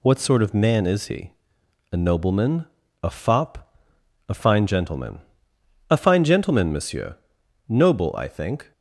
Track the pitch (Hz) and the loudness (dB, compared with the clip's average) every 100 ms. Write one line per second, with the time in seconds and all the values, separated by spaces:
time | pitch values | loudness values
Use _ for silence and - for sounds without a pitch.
0 | 127 131 - 127 104 104 110 110 90 101 | 2 0 2 2 2 2 2 2 0 -2
1 | - - 90 _ _ _ _ _ _ 87 | -4 -12 -12 _ _ _ _ _ _ -2
2 | 87 85 92 95 120 165 160 _ _ _ | 0 2 0 0 0 -2 -6 _ _ _
3 | - - - 120 156 - - _ _ _ | -10 -4 0 0 -2 -12 -20 _ _ _
4 | _ _ - 101 113 104 101 95 85 71 | _ _ -10 0 2 2 2 -2 -2 -8
5 | 58 50 _ _ _ _ _ _ _ 156 | -10 -12 _ _ _ _ _ _ _ 0
6 | 190 180 156 185 196 127 85 73 - 65 | 4 4 4 2 2 0 0 -2 -6 -8
7 | 50 - _ _ _ _ - 113 180 117 | -10 -14 _ _ _ _ -4 2 2 2
8 | 82 - 65 - 80 139 - _ | -2 -4 -10 -8 -8 -8 -14 _